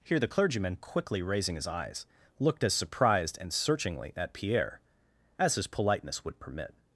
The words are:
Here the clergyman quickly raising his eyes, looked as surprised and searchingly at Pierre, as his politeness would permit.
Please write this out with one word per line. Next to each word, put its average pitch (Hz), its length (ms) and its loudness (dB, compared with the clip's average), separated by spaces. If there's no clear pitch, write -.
Here 165 160 2
the 127 80 2
clergyman 113 500 0
quickly - 440 -2
raising 92 340 0
his 76 120 -4
eyes, 85 380 -6
looked 143 240 2
as 120 100 4
surprised 95 680 2
and 90 140 -6
searchingly 87 640 -2
at 87 180 -4
Pierre, 98 460 0
as 180 180 2
his 101 120 -2
politeness 101 580 -2
would - 140 -8
permit. - 340 -10